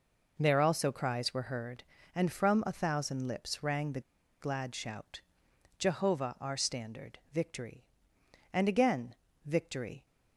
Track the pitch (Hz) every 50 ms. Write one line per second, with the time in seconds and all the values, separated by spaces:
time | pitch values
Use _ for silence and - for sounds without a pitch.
0 | _ _ _ _ _ _ _ - 151 151 139 139 147 160 165 - - 139 127 -
1 | - 127 120 123 123 - - 131 120 - 135 120 117 120 123 - - _ - -
2 | - - _ 175 185 180 - - 196 196 208 220 - - - - - 165 151 147
3 | 143 - 139 131 131 127 117 - - - - - - 147 143 143 151 147 135 131
4 | - _ _ _ _ _ _ _ - 143 135 135 131 127 - - - 113 107 104
5 | - _ - - _ _ _ _ _ _ _ _ _ _ _ _ - 190 160 -
6 | 190 196 185 139 135 123 123 - - 135 139 135 - - - 123 113 110 110 -
7 | - 113 - - _ _ 139 160 165 - - - 123 110 - 127 _ _ _ _
8 | _ _ _ _ _ _ - _ _ _ - 185 196 208 190 233 254 254 185 127
9 | 120 123 - _ _ _ _ _ _ 143 151 165 - _ - 135 120 101 - 135
10 | _ _ _ _ _ _ _